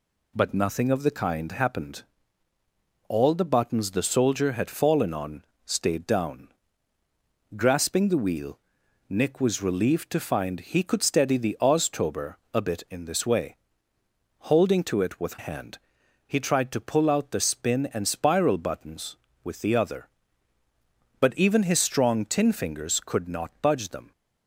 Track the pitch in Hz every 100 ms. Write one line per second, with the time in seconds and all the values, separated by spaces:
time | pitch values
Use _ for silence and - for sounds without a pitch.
0 | _ _ _ 107 95 98 98 - 127 135
1 | 143 - 95 80 80 95 127 - 73 71
2 | _ _ _ _ _ _ _ _ _ _
3 | _ 110 135 170 165 131 117 117 101 95
4 | - 127 131 135 143 113 95 - 147 156
5 | 98 78 73 73 _ _ - - 90 82
6 | - 104 82 64 - _ _ _ _ _
7 | _ _ _ _ _ 107 120 143 - 190
8 | 202 170 98 80 71 - _ _ _ _
9 | _ 98 135 - 131 98 98 90 117 160
10 | - 165 - 113 92 90 - 170 180 220
11 | - 165 135 131 113 - 127 160 - -
12 | 82 73 73 - _ 113 95 85 - 90
13 | 82 80 120 113 73 _ _ _ _ _
14 | _ _ _ _ - 156 185 190 170 107
15 | 92 - 85 - - 73 60 - _ _
16 | _ _ _ 139 - 135 127 110 - 156
17 | 156 147 - 101 - - 120 127 139 113
18 | 101 - 143 180 165 92 85 78 78 80
19 | - - _ _ 87 - 104 117 101 65
20 | - _ _ _ _ _ _ _ _ _
21 | _ _ 131 143 196 220 180 175 - -
22 | 123 113 104 - - - 87 76 78 -
23 | - 104 87 85 82 _ 147 143 98 67
24 | 60 _ _ _